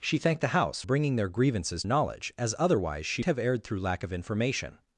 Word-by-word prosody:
She 155 - +2
thanked 160 0 +1
the 180 - +2
House 180 - +1
bringing 135 0 +1
their 100 -3 0
grievances 95 - 0
knowledge, - - 0
as 120 -3 -1
otherwise 90 - +1
she - - -1
have - - +1
erred 125 -2 0
through 105 - -5
lack 90 -1 -2
of 95 - -6
information. 110 +8 -2
115 Hz, 205 wpm, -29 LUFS, 90-140 Hz, -, She